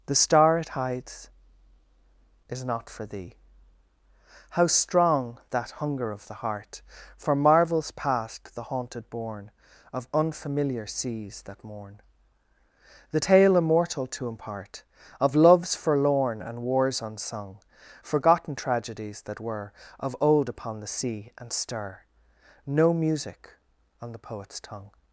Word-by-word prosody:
The 140 - -2
star 155 +3 +7
it 165 -1 -5
hides 130 -1 -7 1.2
is 130 +1 -8
not 115 -2 -5
for 110 - -11
thee. 100 -4 -12 1.2
How 175 - +4
strong 165 -7 +3
that 120 -2 -4
hunger 140 -7 -3
of 105 -1 -13
the 110 +1 -14
heart 105 -3 -7 0.4
For 145 - 0
marvels 160 +2 +4
past 120 -5 -4
the 120 - -8
haunted 125 -2 -8
bourne 110 -3 -9 0.4
Of 130 0 -7
unfamiliar 145 -6 -2
seas 110 -2 -7
that 100 +2 -16
mourn 105 -1 -15 1.1
The 155 - +1
tale 190 +3 +7
immortal 165 -4 +2
to 125 -1 -6
impart 105 -3 -12 0.3
Of 140 +1 +2
loves 175 +3 +7
forlorn 140 -6 +1
and 115 +1 -10
wars 130 +1 0
unsung, 105 -2 -9 0.4
Forgotten 165 0 +2
tragedies 110 -5 -5
that 105 0 -10
were 105 -2 -7 0.3
Of 135 -2 -5
old 150 -2 +4
upon 115 -2 -9
the 105 - -12
sea, 115 -1 -5
and 120 -2 -14
stir 100 -5 -5 0.7
No 155 +4 +4
music 160 -3 -3 0.5
on 120 - -11
the 115 - -13
poet's 105 -2 -12
tongue. 100 -1 -16
125 Hz, 130 wpm, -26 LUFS, 110-150 Hz, 1.2 s, star